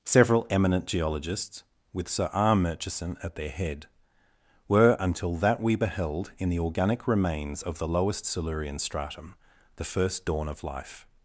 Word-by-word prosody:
Several 115 -2 +7
eminent 95 -2 +3
geologists, 80 +2 -3 0.3
with - - -5
Sir - - -1
R. 105 +3 +5
Murchison 85 -5 -2
at - - -8
their 75 - -6
head, 75 -1 -6 0.8
were 115 +4 +7
until 90 -2 -1
that 105 +7 +2
we 115 0 +3
beheld 90 -5 -3
in 95 - -1
the 85 -1 0
organic 95 +9 0
remains 80 -10 0
of 85 -2 -6
the 80 - -3
lowest 90 +5 0
Silurian 80 -4 -4
stratum - - -6 0.4
the - - -7
first 95 0 -1
dawn 75 -3 -2
of 75 - -9
life. - - -10
90 Hz, 155 wpm, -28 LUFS, 80-100 Hz, 0.8 s, Several